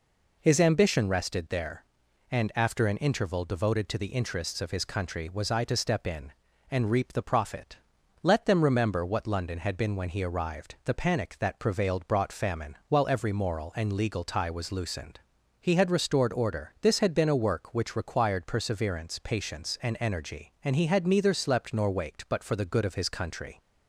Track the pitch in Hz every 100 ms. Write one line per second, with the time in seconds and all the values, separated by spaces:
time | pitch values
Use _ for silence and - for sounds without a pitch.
0 | _ _ _ _ 160 147 165 160 202 -
1 | 98 92 - 95 82 87 78 - _ _
2 | _ _ _ 123 107 - 113 - 110 101
3 | 143 - 92 90 87 90 107 113 101 101
4 | 98 127 117 90 82 - - 92 - 110
5 | 87 85 80 95 104 113 120 120 - 107
6 | - 78 73 - _ _ _ 131 107 123
7 | - - - 120 104 - - - _ _
8 | _ _ 156 214 - 185 151 120 113 90
9 | 87 107 - 101 87 85 104 92 107 98
10 | 90 95 90 87 80 78 - - - -
11 | 175 165 87 - 101 - 120 95 95 92
12 | - 104 98 - 104 82 76 73 _ 147
13 | 135 131 113 101 95 80 82 - 107 98
14 | 107 92 87 101 87 85 82 92 87 -
15 | 80 - _ _ _ _ - 175 190 175
16 | - 143 120 - 110 80 73 _ 214 220
17 | 202 156 156 139 110 85 - 120 113 113
18 | - 131 113 95 - 117 - 107 107 82
19 | 82 - - 110 - 76 78 - 123 113
20 | 117 87 76 78 - _ 143 135 160 196
21 | 175 196 196 180 - 120 - 110 104 95
22 | 76 - - 113 - 101 95 123 101 -
23 | 90 - 85 - 73 - _ _